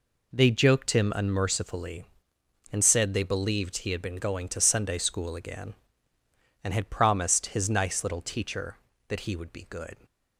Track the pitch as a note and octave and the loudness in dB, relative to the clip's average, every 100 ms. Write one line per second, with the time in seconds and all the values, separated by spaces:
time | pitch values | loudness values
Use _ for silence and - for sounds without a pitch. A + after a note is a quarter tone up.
0 | _ _ _ A#2+ C3 A2+ C#3 C3 - A#2 | _ _ _ 4 6 8 6 6 4 2
1 | G#2 G#2 G2+ F#2+ F#2+ - G#2+ F2+ F2 E2+ | 2 0 0 0 0 -2 -4 -8 -8 -12
2 | - _ _ _ _ _ _ G#2 - A#2+ | -16 _ _ _ _ _ _ 2 4 4
3 | G#2 G2 F#2+ G2 G2 G#2+ F#2 - - F2 | 4 2 0 0 0 -2 -4 -6 -4 -4
4 | F#2 F2+ G#2 F#2+ F2+ - - A2+ F#2+ F2 | -6 -6 -4 -4 -6 0 2 2 -2 -2
5 | - - E2+ E2+ E2+ F#2+ G2 - _ _ | -4 -4 -6 -8 -10 -12 -12 -16 _ _
6 | _ _ _ _ _ _ G2+ G#2 G#2 - | _ _ _ _ _ _ -4 -2 -4 2
7 | A2 G2+ F2 - - G#2+ G2 G#2+ F#2+ - | 4 4 2 0 0 -4 0 0 0 -2
8 | - E2+ - B2 G2 - F2+ - _ _ | -4 -6 -6 -8 -6 -8 -10 -14 _ _
9 | _ G2+ - F2 E2 - F2+ E2+ D#2+ - | _ -8 -6 -6 -8 -14 -12 -12 -12 -16
10 | _ _ _ | _ _ _